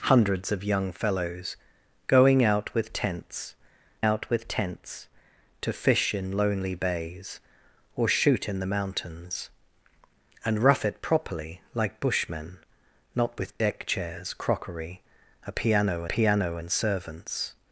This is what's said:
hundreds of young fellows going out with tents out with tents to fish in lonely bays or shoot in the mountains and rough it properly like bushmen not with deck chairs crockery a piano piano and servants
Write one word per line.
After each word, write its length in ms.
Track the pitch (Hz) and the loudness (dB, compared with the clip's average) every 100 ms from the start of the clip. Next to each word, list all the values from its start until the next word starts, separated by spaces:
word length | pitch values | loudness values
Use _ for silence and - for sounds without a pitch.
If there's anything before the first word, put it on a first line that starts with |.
hundreds 460 | - 131 101 95 - | 6 6 6 0 -2
of 120 | 98 | -4
young 280 | 101 98 95 | 0 0 -2
fellows 640 | - 110 95 85 90 87 - _ _ _ _ - | -2 -2 0 -2 -6 -10 -14 _ _ _ _ 4
going 360 | 135 135 135 | 6 8 6
out 300 | 113 104 - | 4 2 0
with 180 | 117 - | -4 -2
tents 600 | - 101 87 - - - _ - _ _ _ | -4 -2 -4 -8 -14 -14 _ -20 _ _ _
out 280 | 110 110 - | 0 0 0
with 180 | 117 - | -4 -2
tents 600 | - 92 92 - - - - _ _ _ _ | -2 -2 -6 -12 -16 -16 -20 _ _ _ _
to 140 | - | -6
fish 400 | - - 120 - | 0 2 2 0
in 180 | 98 95 | -2 -2
lonely 420 | 98 104 101 95 | 0 2 0 -2
bays 680 | 90 92 87 82 90 95 - _ _ _ _ _ | -2 -2 -2 -6 -10 -14 -16 _ _ _ _ _
or 140 | - 117 | -2 0
shoot 400 | - 151 120 - | 4 4 2 0
in 120 | 95 | -4
the 120 | 95 | -2
mountains 760 | 101 98 90 85 82 90 - - _ _ _ _ _ - _ _ _ 113 | -2 -2 -6 -8 -12 -10 -12 -12 _ _ _ _ _ -20 _ _ _ -2
and 180 | 107 | 4
rough 220 | 127 131 107 | 6 6 0
it 160 | - | -4
properly 580 | - 156 - 85 80 90 _ | 0 0 0 -6 -6 -12 _
like 260 | 117 107 - | -2 -2 0
bushmen 580 | 135 - - 80 78 90 _ _ _ _ _ 123 | 0 0 -4 -6 -8 -14 _ _ _ _ _ 0
not 220 | 120 - | 0 -2
with 200 | 95 _ | -8 _
deck 280 | 107 - - | -2 0 -6
chairs 460 | - 85 87 90 | -4 -4 -8 -10
crockery 680 | - - 110 - 85 80 92 _ _ _ _ - | -4 0 0 -2 -8 -8 -12 _ _ _ _ -8
a 60 | |
piano 540 | - 117 107 104 85 | -2 2 4 2 0
piano 540 | 85 - 107 104 90 85 | -2 2 2 4 0 -4
and 160 | 85 | -4
servants 800 | - 110 95 - 80 - - - - _ | -2 0 -2 -4 -12 -10 -8 -8 -10 _